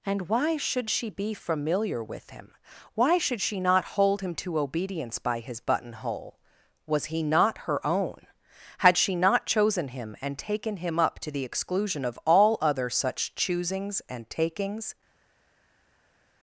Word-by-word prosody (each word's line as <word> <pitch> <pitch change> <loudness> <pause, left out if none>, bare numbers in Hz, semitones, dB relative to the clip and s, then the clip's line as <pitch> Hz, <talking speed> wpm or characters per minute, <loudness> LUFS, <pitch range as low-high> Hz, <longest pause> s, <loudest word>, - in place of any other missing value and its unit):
And 195 -3 -2
why 300 - +1
should 250 -5 -1
she 225 +1 0
be 205 +3 -4
familiar 165 - -2
with - - -11
him? - - -16 0.4
Why 270 +10 +5
should 250 - -1
she 200 -1 0
not 185 0 +4
hold 200 0 +2
him 185 -2 -4
to 170 -2 -3
obedience 155 -3 -3
by 120 -1 -2
his 115 -1 -8
buttonhole? 115 -2 -4 0.5
Was 150 -2 0
he 160 +1 -3
not 160 +8 +3
her - - -3
own? - - -1 0.5
Had 180 -1 +8
she 190 - +4
not 185 +3 +4
chosen 210 - +2
him 120 -4 -9
and 140 0 -4
taken 210 +4 -4
him 170 -1 -3
up 165 - +2
to 155 - -6
the 140 -2 -3
exclusion 185 - -2
of 120 -2 -4
all 205 +7 +7
other 140 -5 +1
such 130 +1 -1
choosings 190 +3 -1
and 120 -3 -9
takings? 195 +7 -3
180 Hz, 155 wpm, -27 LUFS, 145-205 Hz, 0.5 s, Had